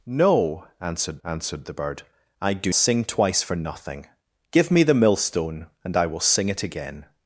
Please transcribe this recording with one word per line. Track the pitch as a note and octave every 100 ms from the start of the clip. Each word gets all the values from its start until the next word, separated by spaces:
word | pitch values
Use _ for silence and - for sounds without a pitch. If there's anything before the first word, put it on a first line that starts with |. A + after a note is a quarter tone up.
"No," | - C3 F#3+ D#3 E2+ D#2+ - _
answered | F2 E2+ - D2
answered | E2+ D#2+ - D2+ C#2
the |
bird, | D2+ D2 C#2+ - _ _ _
"I | G2+
do | G2 F#2+
sing | - - A#2
twice | A2+ - G2 F2+
for | - F2
nothing; | D#2+ D2+ - C#2 - _ _ _ _
give | E3 D#3+
me | F3
the | D#3
millstone, | C3 A2+ G2 - F2+ D#2+ D#2+ D#2+ _
and | F#2+ F2+
I | E2+
will | D#2+
sing | - - G2
it | G2
again." | F#2 D#2 C#2+ C#2+ - _